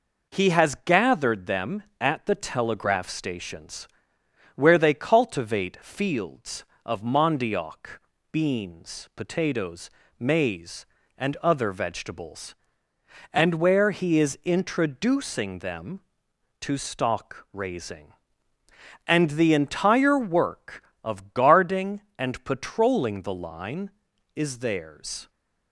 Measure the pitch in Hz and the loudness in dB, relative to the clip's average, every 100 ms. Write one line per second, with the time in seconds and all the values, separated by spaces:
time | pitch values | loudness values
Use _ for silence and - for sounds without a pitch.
0 | _ _ _ - 196 170 160 127 - 175 | _ _ _ 0 4 4 2 0 2 4
1 | 247 214 131 107 92 95 98 202 - _ | 4 2 2 0 -2 -4 -4 -8 -12 _
2 | 127 156 - 196 - 131 117 104 104 95 | -4 -2 -4 -4 -2 -4 -2 -2 -2 -2
3 | 87 - 101 90 - 82 78 - - _ | -4 -10 -10 -10 -10 -14 -14 -18 -18 _
4 | _ _ _ _ _ - 143 170 156 143 | _ _ _ _ _ 4 6 8 4 2
5 | - 226 247 - 110 110 90 - - - | 4 4 4 -4 -2 -4 -4 -10 -20 -4
6 | 202 131 85 65 - - - _ - 110 | -2 -2 -4 -12 -14 -14 -16 _ -8 -6
7 | 113 139 160 147 120 98 78 - - - | 0 2 2 0 -2 -4 -6 -14 -20 -20
8 | _ _ _ 156 156 120 95 82 - - | _ _ _ -2 -2 -2 -6 -12 -18 -18
9 | - - 110 - 156 120 90 85 - _ | -18 -14 -8 -4 -2 -2 -6 -10 -18 _
10 | _ _ 123 165 135 90 82 - - _ | _ _ 0 2 2 -2 -10 -18 -20 _
11 | _ _ 135 143 165 151 110 92 90 - | _ _ -6 0 0 2 0 -2 -6 -6
12 | - 87 82 78 - - _ _ _ _ | -12 -12 -14 -14 -20 -20 _ _ _ _
13 | _ - - 147 170 165 175 190 208 170 | _ -20 -4 2 2 4 2 4 2 0
14 | 180 156 147 - - 175 185 - 160 131 | 0 2 2 -2 -2 -2 -2 -2 -2 0
15 | 233 277 - - 98 92 95 85 90 190 | 0 0 -2 -6 -6 -6 -8 -8 -10 -12
16 | _ _ _ _ _ _ - 139 - - | _ _ _ _ _ _ -6 -6 -6 -2
17 | 123 107 - - _ 98 95 87 - 82 | -2 -2 -6 -20 _ -8 -8 -8 -12 -16
18 | 73 _ _ _ _ _ _ _ - - | -18 _ _ _ _ _ _ _ -20 -16
19 | - 170 170 147 165 151 143 - 202 247 | 2 4 4 4 4 4 2 0 2 4
20 | 277 285 214 165 104 - - - _ _ | 4 2 0 0 0 -4 -18 -20 _ _
21 | 117 98 98 - 131 170 180 190 190 202 | -8 -8 -8 4 8 8 6 -2 -4 -8
22 | _ - 131 120 - 131 - - 226 254 | _ -6 -6 -6 -6 -6 -4 0 2 2
23 | 120 101 95 92 85 80 95 160 196 _ | 0 -4 -6 -6 -8 -10 -8 -8 -10 _
24 | _ _ _ - 151 123 120 95 80 76 | _ _ _ -6 -6 -4 -4 -4 -6 -16
25 | - - - _ _ _ _ | -14 -14 -16 _ _ _ _